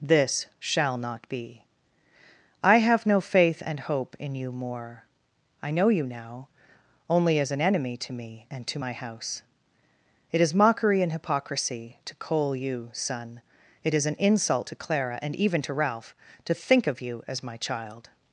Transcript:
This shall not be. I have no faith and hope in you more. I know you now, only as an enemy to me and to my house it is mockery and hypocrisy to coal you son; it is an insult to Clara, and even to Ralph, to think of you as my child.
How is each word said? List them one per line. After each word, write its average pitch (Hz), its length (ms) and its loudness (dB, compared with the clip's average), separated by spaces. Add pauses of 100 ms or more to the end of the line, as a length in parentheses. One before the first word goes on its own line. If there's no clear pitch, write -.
This 143 460 2 (120)
shall 135 380 -2
not 120 320 -8
be. 117 320 -10 (1000)
I 202 140 8
have 233 280 4
no 202 160 6
faith 170 440 4
and 147 140 -4
hope - 400 -4
in 139 160 -6
you 131 160 -4
more. 120 540 -8 (560)
I 147 100 -4
know 175 180 4
you 175 160 2
now, 120 420 -12 (640)
only 170 300 4
as 139 120 0
an 139 100 -2
enemy 147 360 0
to - 160 -10
me 113 360 -12
and 127 180 -10
to - 120 -6
my 127 160 -6
house 113 500 -10 (880)
it 165 120 2
is 151 100 2
mockery 208 480 4
and 175 100 0
hypocrisy 139 960 -6
to - 100 -12
coal 143 400 -2
you 127 380 -6
son; 120 480 -8 (420)
it 151 120 2
is 143 100 2
an 151 140 0
insult 196 500 2
to - 80 -12
Clara, 123 480 -4
and 147 140 -4
even 170 260 2
to 147 100 -8
Ralph, 131 460 -4 (300)
to 170 80 2
think - 320 4
of 131 160 -2
you 120 260 -6
as 131 160 -8
my 117 140 -10
child. 113 500 -8 (240)